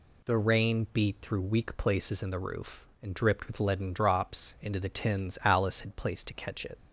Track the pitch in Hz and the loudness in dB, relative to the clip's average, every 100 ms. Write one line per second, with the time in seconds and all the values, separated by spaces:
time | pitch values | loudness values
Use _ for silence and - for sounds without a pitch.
0 | _ - - 117 107 113 113 113 110 113 | _ -12 0 2 4 4 4 2 0 2
1 | 104 - - 101 95 113 - - 113 95 | 2 0 -4 -2 2 0 0 -2 2 2
2 | - 98 95 92 92 82 - - - - | 0 -2 -4 -4 -4 -6 -10 -14 -20 -12
3 | 101 90 110 101 - - 101 95 95 90 | -10 0 2 2 -4 -2 0 0 -2 0
4 | 107 92 98 - - - 107 98 92 - | 2 2 0 -6 -10 -10 -6 -4 -4 -2
5 | 117 101 95 - 104 92 95 - 98 - | 0 -2 -4 0 4 4 4 -2 -4 -6
6 | 107 90 - - - - - - - | -6 -4 -8 -8 -10 -8 -10 -12 -18